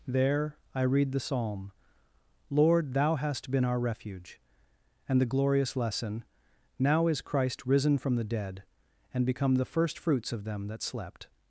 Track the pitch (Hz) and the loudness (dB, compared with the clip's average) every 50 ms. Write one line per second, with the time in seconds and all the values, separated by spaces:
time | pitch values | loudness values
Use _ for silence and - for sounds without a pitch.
0 | _ - 123 131 131 135 143 147 151 151 147 _ _ _ _ 131 131 127 131 139 | _ -2 0 2 2 2 2 0 -2 -4 -6 _ _ _ _ 0 2 2 4 2
1 | 143 135 131 135 - - 139 127 117 107 104 95 95 98 _ _ _ _ _ _ | 2 2 0 -2 -2 -2 -2 -2 -2 -2 -4 -6 -8 -12 _ _ _ _ _ _
2 | _ _ _ _ _ _ _ _ _ _ 143 147 151 165 170 170 160 135 123 139 | _ _ _ _ _ _ _ _ _ _ 2 4 6 6 4 2 2 0 0 0
3 | 143 156 165 135 139 147 139 - - - 127 135 127 123 123 123 120 117 110 - | 2 2 0 0 -2 -4 -4 -6 -4 -2 0 2 2 2 0 0 0 -2 -4 -4
4 | - 107 95 92 87 - - _ _ _ _ _ _ _ _ _ _ _ _ _ | -8 -10 -10 -10 -14 -18 -20 _ _ _ _ _ _ _ _ _ _ _ _ _
5 | _ - 135 127 131 120 127 135 139 139 139 139 135 - - 131 120 113 - - | _ 0 2 2 2 2 2 0 2 2 2 2 0 0 -2 -2 -2 -2 -4 -4
6 | 120 104 104 117 - _ _ _ _ _ _ _ _ _ _ - 131 139 151 165 | -6 -4 -6 -6 -8 _ _ _ _ _ _ _ _ _ _ 0 0 2 2 2
7 | 165 170 156 - - - - 139 131 131 - - - 123 135 139 131 151 143 135 | 2 0 0 -2 -4 -2 0 0 0 0 -4 -6 0 2 2 4 4 4 2 2
8 | - 139 123 120 113 104 113 110 101 95 92 98 - _ _ _ _ _ _ _ | 2 0 0 0 0 -2 -4 -4 -4 -6 -10 -12 -16 _ _ _ _ _ _ _
9 | _ _ - 127 123 123 123 - 139 131 131 127 127 - - 165 165 156 - - | _ _ -2 0 0 0 0 0 2 2 2 2 0 0 0 0 0 0 -2 -4
10 | - 170 147 123 - - 120 107 101 110 107 101 101 104 110 - - - - 117 | 0 0 0 0 -2 -6 -8 -6 -6 -6 -6 -6 -6 -8 -8 -8 -8 -8 -6 -8
11 | 92 87 _ - - - _ _ _ _ | -10 -10 _ -18 -20 -20 _ _ _ _